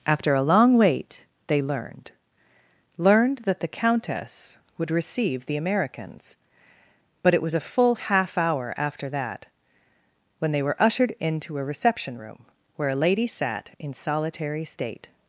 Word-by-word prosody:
After 150 Hz, -1 st, +2 dB
a 135 Hz, -, +3 dB
long 225 Hz, -, +7 dB
wait 190 Hz, -, +2 dB, 0.2 s
they 145 Hz, -1 st, +1 dB
learned 135 Hz, -4 st, -7 dB, 0.9 s
learned 225 Hz, +9 st, +5 dB
that 190 Hz, -1 st, 0 dB
the 170 Hz, -, -3 dB
countess 230 Hz, +7 st, -2 dB, 0.2 s
would 165 Hz, -2 st, -4 dB
receive 165 Hz, -, -1 dB
the 150 Hz, -, -2 dB
Americans, 180 Hz, -2 st, -4 dB, 0.9 s
but 180 Hz, 0 st, +6 dB
it 175 Hz, -, +4 dB
was 165 Hz, 0 st, -3 dB
a -, -, +2 dB
full 245 Hz, -, +2 dB
half 190 Hz, -3 st, 0 dB
hour 155 Hz, -8 st, 0 dB
after 145 Hz, -1 st, -4 dB
that 135 Hz, -4 st, -6 dB, 0.9 s
when 160 Hz, -1 st, -1 dB
they 145 Hz, -1 st, 0 dB
were 145 Hz, +1 st, -2 dB
ushered 225 Hz, +2 st, +4 dB
into 160 Hz, -1 st, -4 dB
a 140 Hz, -, -4 dB
reception 145 Hz, -, -1 dB
room 110 Hz, -1 st, -16 dB, 0.3 s
where 145 Hz, -2 st, -1 dB
a 135 Hz, -, -1 dB
lady 185 Hz, -, +2 dB
sat -, -, -2 dB
in 145 Hz, -4 st, -9 dB
solitary 155 Hz, +3 st, -3 dB
state. 160 Hz, -, -7 dB
160 Hz, 150 wpm, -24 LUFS, 145-200 Hz, 0.9 s, long